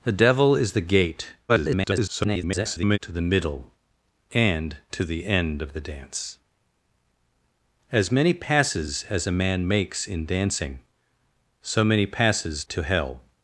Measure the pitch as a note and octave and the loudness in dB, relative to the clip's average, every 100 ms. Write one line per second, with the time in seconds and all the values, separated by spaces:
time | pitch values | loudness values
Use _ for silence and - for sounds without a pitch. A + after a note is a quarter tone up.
0 | - F#2+ A#2 C3 C#3 C#3 A2 A2 E2+ G2 | -2 4 4 6 4 4 2 -2 2 2
1 | E2+ D2+ - - - F2+ D2+ F#2 F#2+ F#2 | 2 -2 -14 -14 0 0 2 0 0 -2
2 | G2 - G2+ G2 E2+ G2 - - G#2 G#2 | -2 -2 -2 -2 -2 -4 -4 -2 0 0
3 | - E2+ F2 F#2+ D#2+ C#2 - _ _ _ | -2 -4 2 2 2 -6 -12 _ _ _
4 | _ _ _ A#2+ A2 D#2+ D#2+ D#2 _ - | _ _ _ 2 2 2 -4 -10 _ -6
5 | F2 E2 F#2 G2 E2 D2+ D2 D2+ D2 C#2+ | -4 -4 0 0 0 -4 -6 -8 -10 -12
6 | C2+ - - - _ _ _ _ _ _ | -12 -12 -12 -16 _ _ _ _ _ _
7 | _ _ _ _ _ _ _ _ _ A#2+ | _ _ _ _ _ _ _ _ _ 0
8 | F2+ B2+ E3 F3 - D3 C3+ F2 D2 D2+ | 2 2 2 0 0 2 2 -2 -4 -8
9 | - F#2+ G2 F2+ F#2+ F#2 F2+ G#2 F2+ - | -4 -4 0 0 0 0 0 0 0 -6
10 | - F2 D#2+ F#2 G2 - D2 C2 _ _ | -6 -6 -2 0 0 -2 -6 -8 _ _
11 | _ _ _ _ _ _ - - G#2+ G#2+ | _ _ _ _ _ _ -4 2 4 4
12 | G2 - A2+ G2+ E2 D2 - - E2 F#2 | 0 2 2 2 -4 -8 -8 -6 0 0
13 | C2+ B1+ _ _ | -2 -10 _ _